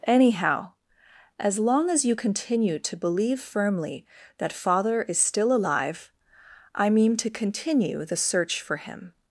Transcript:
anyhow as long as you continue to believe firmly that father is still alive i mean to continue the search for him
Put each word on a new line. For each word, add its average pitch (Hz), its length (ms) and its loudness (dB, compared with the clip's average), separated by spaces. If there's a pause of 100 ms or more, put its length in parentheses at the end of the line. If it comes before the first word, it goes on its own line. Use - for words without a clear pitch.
anyhow 233 640 4 (680)
as 202 200 -2
long 262 300 2
as 311 160 0
you 240 100 2
continue 220 640 -2
to - 180 -8
believe 202 420 0
firmly 196 640 -4 (320)
that - 160 -6
father 202 500 0
is - 160 -2
still 220 340 2
alive 160 580 -2 (640)
i 208 160 2
mean 220 280 4
to 233 120 -4
continue 202 760 -2
the 165 120 -4
search - 440 -2
for 151 160 -6
him - 360 -16 (160)